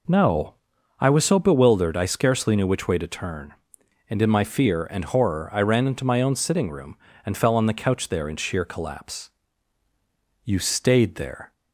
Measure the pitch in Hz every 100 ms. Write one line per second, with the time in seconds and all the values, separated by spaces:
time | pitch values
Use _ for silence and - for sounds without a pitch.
0 | - 185 156 80 - _ _ _ _ _
1 | 131 151 - 196 190 139 127 101 85 87
2 | 90 - 143 - - 104 95 95 - 87
3 | 85 - 92 78 73 - _ _ _ _
4 | _ 104 110 107 101 - 127 82 82 95
5 | 80 131 113 78 80 104 104 117 135 127
6 | 131 123 131 135 - 170 98 71 67 -
7 | _ - - 101 117 117 110 110 135 -
8 | - 87 73 78 - 120 - - 78 -
9 | - - - _ _ _ _ _ _ _
10 | _ _ _ _ - 95 - - - 127
11 | 104 87 67 - - _ _